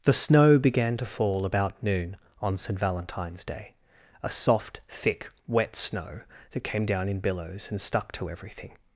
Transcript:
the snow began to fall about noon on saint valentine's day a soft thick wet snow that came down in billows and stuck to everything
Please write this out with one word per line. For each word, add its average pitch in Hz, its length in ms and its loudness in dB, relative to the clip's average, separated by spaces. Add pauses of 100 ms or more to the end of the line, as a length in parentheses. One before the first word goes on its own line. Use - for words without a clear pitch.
the 131 100 6
snow 151 440 8
began 120 400 2
to 120 80 -6
fall 98 400 -2
about 98 380 -2
noon 95 340 -2 (240)
on 95 160 -2
saint 95 220 -2
valentine's 90 680 -4
day - 300 -12 (480)
a - 80 -4
soft - 580 0
thick - 400 -4 (180)
wet 113 280 0
snow - 460 0 (320)
that 127 100 -6
came 107 240 -2
down 95 200 0
in 98 120 -2
billows 92 500 -6
and 104 100 -4
stuck - 340 0
to 92 140 -8
everything - 480 -14 (200)